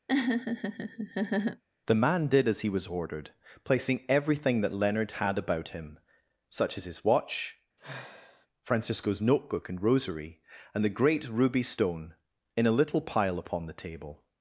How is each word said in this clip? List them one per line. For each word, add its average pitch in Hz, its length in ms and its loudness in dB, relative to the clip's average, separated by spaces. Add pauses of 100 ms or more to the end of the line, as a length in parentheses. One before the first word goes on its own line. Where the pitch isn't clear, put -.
(1900)
The 113 80 4
man 147 340 2
did 127 200 6
as 107 140 0
he 107 80 0
was 95 160 -2
ordered, 82 440 -8 (320)
placing 127 460 2
everything 143 540 2
that 101 100 0
Leonard 104 400 0
had 101 240 -2
about 85 340 -4
him, 78 280 -12 (500)
such - 300 0
as 92 60 -6
his 87 200 -8
watch, - 540 0 (1040)
Francisco's 107 580 2
notebook 110 480 2
and 90 140 -8
rosary, 92 580 0 (340)
and 107 100 0
the 107 60 2
great 139 380 0
ruby 123 360 2
stone, 82 500 0 (420)
in 117 120 4
a 113 100 4
little 151 240 2
pile 95 380 0
upon 85 260 -6
the 80 80 -10
table. 78 500 -12 (160)